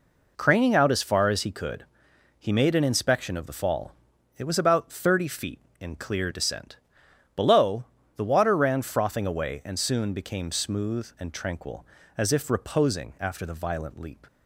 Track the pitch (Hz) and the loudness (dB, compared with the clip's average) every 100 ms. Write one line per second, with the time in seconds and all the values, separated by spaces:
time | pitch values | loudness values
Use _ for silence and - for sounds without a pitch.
0 | _ _ _ - - 190 254 190 143 127 | _ _ _ 0 4 4 4 4 4 2
1 | - 98 101 101 107 - 80 57 - _ | 2 2 4 2 -4 -6 -8 -8 -14 _
2 | _ _ _ _ - 104 147 165 143 117 | _ _ _ _ -2 2 2 2 0 0
3 | - 127 - 87 73 - 95 69 - - | 0 0 -2 -8 -8 -4 -2 -2 -6 -18
4 | _ _ _ - 135 170 170 165 - - | _ _ _ -10 -4 2 4 2 0 -2
5 | 180 185 165 - 92 - _ _ 87 80 | 2 2 0 -6 -8 -10 _ _ -10 -10
6 | - 98 92 87 - 55 - - _ _ | -4 -2 -2 -2 -4 -4 -14 -20 _ _
7 | _ _ _ - 202 220 107 110 - _ | _ _ _ 0 6 6 6 -2 -10 _
8 | _ - 107 147 220 185 139 135 123 120 | _ -6 2 4 4 4 4 2 0 0
9 | 107 117 98 82 73 71 98 92 - 123 | 0 0 -2 -2 -4 -4 -6 -6 -2 0
10 | 107 95 - 98 85 - - 101 104 117 | -2 -4 -6 -6 -4 -4 -2 -2 -2 -4
11 | - - 90 - 98 85 73 57 - - | -6 -10 -10 -6 -6 -6 -8 -12 -16 -20
12 | - - 107 143 - 113 - 156 147 92 | -12 -2 0 0 2 -2 0 2 2 0
13 | 58 - 95 - 85 80 85 82 78 82 | -8 -6 -6 -4 -8 -6 -4 -4 -6 -10
14 | 82 - - _ | -14 -14 -20 _